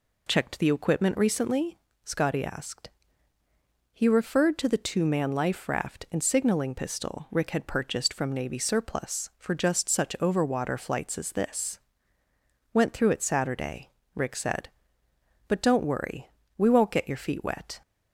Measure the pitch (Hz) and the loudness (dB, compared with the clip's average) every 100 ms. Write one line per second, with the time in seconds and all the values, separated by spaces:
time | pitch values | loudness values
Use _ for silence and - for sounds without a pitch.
0 | _ _ - 156 - - 156 147 - 151 | _ _ 0 0 0 0 2 2 2 2
1 | 190 - 214 - 233 262 339 - _ _ | 2 2 0 2 0 0 -2 -6 _ _
2 | - - 143 135 - - - - - _ | -12 -2 0 0 -4 -8 -14 -16 -20 _
3 | _ _ _ _ _ _ _ _ _ _ | _ _ _ _ _ _ _ _ _ _
4 | 226 226 226 262 311 311 254 220 - 190 | 4 4 4 4 4 2 0 0 0 2
5 | 160 147 139 139 156 - - - - - | 2 2 0 0 0 -2 -4 -2 -4 -8
6 | - 165 - 269 269 170 135 131 151 - | -6 -2 2 2 4 2 0 -6 -8 -6
7 | - - 156 165 156 160 - 135 127 123 | -8 -10 -4 -2 -2 -4 -2 -4 -2 -6
8 | - - 139 135 127 127 - 220 220 - | -6 -6 -4 -4 -6 -4 0 -2 -2 -8
9 | - - - _ - 170 175 175 - - | -6 -8 -10 _ -6 0 2 0 0 0
10 | 156 - 175 185 151 127 127 131 - 127 | 0 0 0 2 0 0 -4 -6 -2 -4
11 | - - - - - - - - _ _ | -4 -8 -6 -4 -4 -4 -8 -10 _ _
12 | _ _ _ _ _ _ _ 226 233 - | _ _ _ _ _ _ _ 2 2 2
13 | 226 - - 143 131 127 71 - - _ | 2 2 0 -2 -2 -4 -6 -8 -16 _
14 | _ 139 131 - - - - _ _ _ | _ -6 -6 -4 -4 -4 -8 _ _ _
15 | _ _ _ _ _ 202 247 247 147 139 | _ _ _ _ _ 2 4 4 2 -2
16 | - - - _ _ - 214 240 208 - | -4 -8 -14 _ _ 2 6 6 6 0
17 | - 135 - - - - - - _ _ | -2 -6 -4 -4 -4 -6 -10 -18 _ _
18 | _ | _